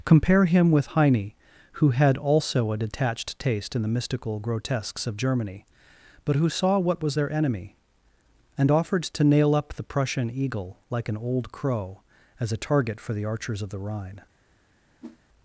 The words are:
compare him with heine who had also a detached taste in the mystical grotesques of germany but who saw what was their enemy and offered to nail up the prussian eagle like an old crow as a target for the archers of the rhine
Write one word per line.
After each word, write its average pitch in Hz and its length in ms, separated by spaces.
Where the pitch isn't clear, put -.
compare 185 420
him 170 260
with 147 160
heine 127 460
who 147 180
had 135 260
also 139 540
a 107 60
detached 113 600
taste 110 380
in 120 60
the 107 60
mystical 113 520
grotesques 113 680
of 107 120
germany 113 500
but 147 100
who 160 140
saw 190 300
what 175 240
was 143 140
their 143 160
enemy 127 440
and 139 140
offered 165 320
to - 200
nail 147 300
up 147 220
the - 80
prussian 127 480
eagle 120 480
like 120 200
an 107 80
old 123 340
crow 104 500
as 110 120
a 110 60
target 117 420
for - 140
the 104 120
archers 107 360
of 104 100
the 98 80
rhine 98 420